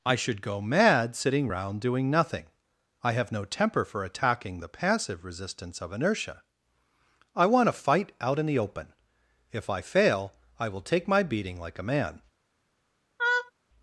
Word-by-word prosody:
I 130 +1 +4
should 120 -4 -2
go 100 0 -5
mad 120 - +5
sitting 140 +2 +1
round 100 0 -5
doing 130 +2 0
nothing. 165 0 +1 0.6
I 120 - +2
have 120 -1 -2
no 105 -2 -4
temper 210 - 0
for 100 -3 -6
attacking 95 -2 -1
the 85 - -12
passive 175 - -1
resistance 90 0 -10
of - - -9
inertia. - - -2 0.9
I 175 - +6
want 245 +2 +6
to - - +3
fight 190 +2 +1
out 130 +5 0
in 155 - +1
the 145 -4 +1
open. 100 - -7 0.6
If - - -8
I - - -3
fail 95 0 +3 0.3
I 115 - -1
will 95 -2 -9
take 170 - 0
my 200 +1 +5
beating 105 - -5
like 85 +1 -11
a - - -9
man. 140 +7 -2
120 Hz, 165 wpm, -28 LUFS, 100-155 Hz, 0.9 s, I